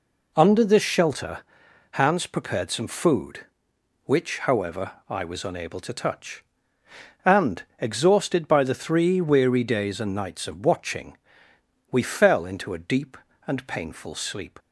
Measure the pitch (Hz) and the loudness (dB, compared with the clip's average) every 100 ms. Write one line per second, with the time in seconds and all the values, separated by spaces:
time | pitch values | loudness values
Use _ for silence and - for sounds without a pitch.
0 | _ _ _ - 180 214 214 208 - - | _ _ _ 4 6 6 4 4 2 0
1 | 170 - - - _ _ _ _ _ - | 0 -2 -10 -12 _ _ _ _ _ 0
2 | 139 170 - - - 101 95 - 110 - | 2 2 -4 -8 -4 -4 -4 -6 -8 0
3 | 180 120 71 - - _ _ _ _ _ | 2 2 -2 -16 -20 _ _ _ _ _
4 | - 147 - - - 120 87 82 92 - | -2 -2 -2 -4 0 0 0 -6 -8 -10
5 | _ 101 85 87 98 87 82 92 - - | _ -8 -6 -8 -8 -8 -10 -10 -10 -4
6 | 151 - - - _ _ _ _ _ - | -4 -6 -14 -18 _ _ _ _ _ -20
7 | - _ 185 202 143 82 - _ 120 107 | -20 _ 4 4 4 -4 -12 _ -6 2
8 | 170 202 - 180 156 151 131 127 - 165 | 4 4 2 -2 2 2 2 -4 -2 2
9 | 170 185 160 139 127 127 117 110 101 98 | 2 2 4 4 4 2 0 -2 -2 -4
10 | 104 98 95 - - 80 127 - - - | -4 -4 -6 -10 -12 -2 -2 -2 -4 -10
11 | - - _ _ _ _ _ _ _ 131 | -12 -20 _ _ _ _ _ _ _ -4
12 | - - 202 127 87 95 - 85 85 131 | -2 4 4 4 -2 -10 -8 -10 -2 -4
13 | 151 - _ _ - 131 - - 82 - | -4 -18 _ _ -8 -8 -6 -8 -8 -12
14 | - 76 - 104 78 - _ | -14 -10 -8 -8 -12 -16 _